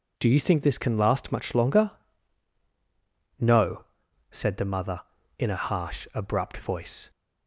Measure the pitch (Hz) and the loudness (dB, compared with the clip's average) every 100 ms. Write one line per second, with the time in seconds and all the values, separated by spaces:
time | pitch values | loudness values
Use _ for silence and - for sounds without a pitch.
0 | _ _ 117 139 - 156 143 - 127 110 | _ _ 2 2 4 2 2 0 -2 2
1 | 107 127 - 110 - 120 120 208 214 - | 2 2 -2 -6 -2 0 4 2 2 -6
2 | _ _ _ _ _ _ _ _ _ _ | _ _ _ _ _ _ _ _ _ _
3 | _ _ _ _ 117 117 87 - _ _ | _ _ _ _ 4 6 4 -2 _ _
4 | _ _ _ - 110 98 98 95 95 90 | _ _ _ -4 -4 -2 -2 -2 -4 -6
5 | - _ _ - 107 95 - 98 87 - | -10 _ _ -6 -4 -4 -4 -4 -4 -8
6 | - 117 98 101 90 - - 87 82 - | -8 -8 -4 -4 -4 -8 -6 -6 -8 -14
7 | - _ _ _ | -16 _ _ _